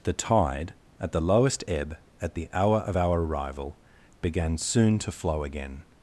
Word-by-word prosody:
The - - -1
tide, 85 -8 +1 0.3
at - - -5
the 85 - 0
lowest 120 +10 +4
ebb 75 -3 -4 0.2
at - - -6
the 80 -1 -7
hour 105 +4 +4
of 105 -2 -3
our 90 -2 +2
arrival, 70 -3 -5 0.4
began 80 -2 -1
soon 110 +5 +4
to 100 - -5
flow 80 -4 -3
again. 70 -1 -9
85 Hz, 170 wpm, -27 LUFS, 75-100 Hz, 0.4 s, lowest